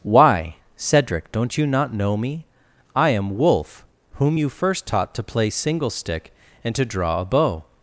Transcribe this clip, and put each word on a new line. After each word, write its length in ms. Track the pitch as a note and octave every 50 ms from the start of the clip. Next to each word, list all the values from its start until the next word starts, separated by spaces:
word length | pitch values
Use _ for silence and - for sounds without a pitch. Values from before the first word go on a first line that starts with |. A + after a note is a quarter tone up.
| -
"Why, 540 | G#2 G#2+ B2 D3+ D3 G#2+ E2+ D#2+ D#2+ D#2+ _ _ _ _
Cedric, 560 | - - - - D3 C3+ - F2+ D#2+ - -
don't 260 | - G#2+ A#2+ B2 -
you 100 | - D3+
not 260 | C#3+ C3+ C3+ D3 B2 A2
know 240 | G2+ G2+ G2+ G#2
me? 280 | G#2 A2+ C3 D3 E3 D#3+ _ _ _ _ _ _ _ _ _ _
I 140 | B2+ D3+ D#3
am 280 | A#2+ G2+ G2 G2 F#2+
Wulf, 480 | G#2 C#3+ F3 B2+ E2 D2 - - - - _ _ _ _ _ -
whom 240 | - C#3 D3 D#3+
you 120 | D#3+ D3+ C3+
first 380 | - - - F#3+ F#3 - -
taught 260 | - - G2+ F2+ - -
to 80 | - G#2+
play 260 | - - A#2 A2 G#2+
single 420 | - - - D3+ D#3+ E3 D3 A#2
stick 420 | - - - - E2 D#2+ - - _ _ - - _ _ -
and 120 | A#2 A2
to 100 | - C3+
draw 360 | A2+ - F#2+ F2 E2 E2 F2
a 40 | F#2
bow." 400 | F#2+ B2 C#3 D#3+ B2+ E2+ D#2+ - _ _ _